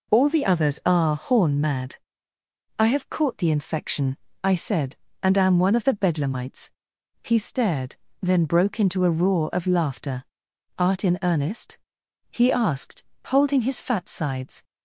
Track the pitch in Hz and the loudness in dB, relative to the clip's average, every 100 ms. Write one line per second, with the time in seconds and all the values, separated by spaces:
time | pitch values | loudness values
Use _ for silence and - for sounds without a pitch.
0 | _ 220 285 311 233 170 151 147 - 180 | _ 2 4 0 0 2 0 0 0 2
1 | 160 151 - 247 160 143 151 131 131 - | 2 -2 0 2 2 2 0 -2 -6 -12
2 | _ _ _ _ _ _ _ - 220 277 | _ _ _ _ _ _ _ -2 0 0
3 | - - 294 - 165 151 - 156 - - | -4 -4 -4 0 0 0 -2 -6 -4 -2
4 | 135 135 - - 196 185 - 180 135 - | -2 -4 -14 -6 -2 -2 0 -2 -2 -8
5 | - - 190 190 190 180 185 233 269 226 | -20 -4 0 2 4 2 2 2 0 0
6 | 190 156 139 131 127 - - _ _ _ | -2 0 -2 -2 -6 -10 -14 _ _ _
7 | _ _ - 233 - - 214 143 131 - | _ _ -2 0 0 -2 0 0 -4 -10
8 | - - 175 180 160 170 196 - 196 185 | -20 -6 0 2 2 2 2 0 0 2
9 | 180 160 185 185 156 185 180 180 151 - | 0 2 0 0 0 -2 0 0 0 -4
10 | 143 127 - _ _ _ _ - 180 190 | -6 -6 -10 _ _ _ _ -2 0 2
11 | 190 180 180 160 143 233 - - _ _ | 0 0 0 0 -2 -6 -12 -18 _ _
12 | _ _ _ - 247 254 214 139 - - | _ _ _ 0 2 2 0 -2 -8 -18
13 | _ - - 269 285 285 226 - - 208 | _ -20 0 2 2 0 0 -4 -4 -4
14 | - - 147 131 131 - _ _ | -4 -4 -4 -4 -8 -14 _ _